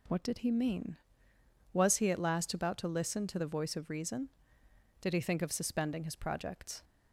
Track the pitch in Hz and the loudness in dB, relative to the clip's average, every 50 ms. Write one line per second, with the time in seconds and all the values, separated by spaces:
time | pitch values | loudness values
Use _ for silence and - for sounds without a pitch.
0 | _ - - 185 - - 240 - - 240 233 233 254 254 190 180 - - 160 - | _ 0 -2 0 0 -2 -2 0 0 2 2 4 2 2 0 0 -4 -6 -8 -10
1 | _ _ _ _ - _ _ _ _ _ _ _ _ - - 180 185 202 - - | _ _ _ _ -20 _ _ _ _ _ _ _ _ -2 4 6 6 6 6 4
2 | 220 196 180 - 175 165 165 170 170 - - 170 175 170 - - - 170 165 165 | 4 2 2 2 2 2 2 2 0 -2 -2 -2 -2 -2 -2 -2 -4 -2 0 0
3 | 165 - - 214 208 190 - 180 165 151 160 156 156 160 - 156 151 - 156 156 | -2 0 -2 -4 -4 -2 -2 -2 -2 0 0 -2 -2 0 -2 -6 -6 -4 -4 -4
4 | 160 - 226 247 277 269 _ _ _ _ - _ - - - - _ _ _ - | -4 -4 -4 -4 -6 -6 _ _ _ _ -20 _ -20 -20 -20 -20 _ _ _ -4
5 | - 190 170 175 165 - 175 156 165 151 - - 170 - - - 156 151 151 165 | -2 0 2 2 2 2 0 0 0 -2 -2 -4 -4 -2 0 0 0 0 -2 -4
6 | 160 160 - - - 156 143 151 - - - - - - - - - - _ _ | -6 -6 -8 -6 -4 -4 -4 -2 -4 -6 -8 -8 -12 -12 -12 -12 -14 -20 _ _
7 | _ _ | _ _